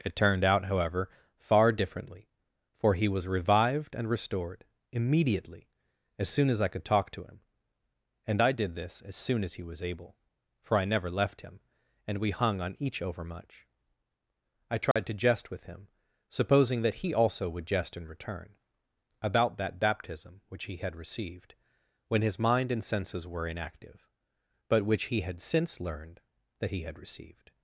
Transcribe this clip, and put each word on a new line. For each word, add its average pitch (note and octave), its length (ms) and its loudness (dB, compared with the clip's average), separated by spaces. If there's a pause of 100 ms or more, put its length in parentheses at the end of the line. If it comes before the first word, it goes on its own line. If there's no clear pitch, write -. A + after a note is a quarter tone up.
It - 120 -4
turned G2 280 4
out, F#2+ 220 6
however, F#2 440 0 (280)
far A2 340 6
differently, G2 560 -4 (480)
for G#2 200 4
he G2+ 120 2
was F#2+ 200 0
revived G#2 680 2
and A#2 140 -4
restored. F#2+ 560 -4 (280)
Immediately, A#2+ 760 0 (500)
as G2+ 80 0
soon C#3+ 220 2
as A#2 100 2
I G#2 80 4
could F2+ 160 -4
talk G2+ 280 2
to F2+ 120 -10
him - 160 -18 (880)
and G#2 140 2
I B2+ 100 6
did A2 260 -2
this F2 260 -10
as G2 140 -12
soon A#2 280 0
as F2 100 -6
he F2+ 100 -12
was E2+ 180 -10
able, F2 360 -8 (420)
for - 180 2
I F#2+ 60 4
never F#2 280 0
left G2+ 300 0
him - 180 -18 (480)
and G2+ 100 -2
we G#2 140 0
hung G#2 280 0
on F2+ 200 -4
each C#3+ 200 -4
overmuch E2+ 680 -8 (1000)
I A2+ 120 -2
tried A2+ 260 0
to A2 80 -6
jest A#2 380 0
with - 120 -14
him, F2 260 -18 (380)
supposing B2+ 540 4
that A2+ 240 0
he E3+ 80 -2
also G#2+ 360 2
would E2 180 -8
jest F#2 280 -2
in E2 120 -10
return E2 500 -12 (640)
about A2+ 360 2
that F#2 200 -4
baptism F#2 680 -4
which - 160 -12
he F#2 140 -8
had F2+ 180 -6
received F2+ 580 -10 (540)
when A2 160 2
his G#2+ 160 -2
mind B2 320 2
and A#2 120 -2
senses F#2 440 -4
were E2+ 180 -4
inactive, - 640 -10 (600)
but A2 180 4
which G#2+ 180 0
he A2+ 180 -2
had F2 180 -6
since - 400 -2
learned E2 400 -8 (380)
that - 140 -4
he F2+ 100 -4
had D#2+ 160 -10
received. - 540 -16 (120)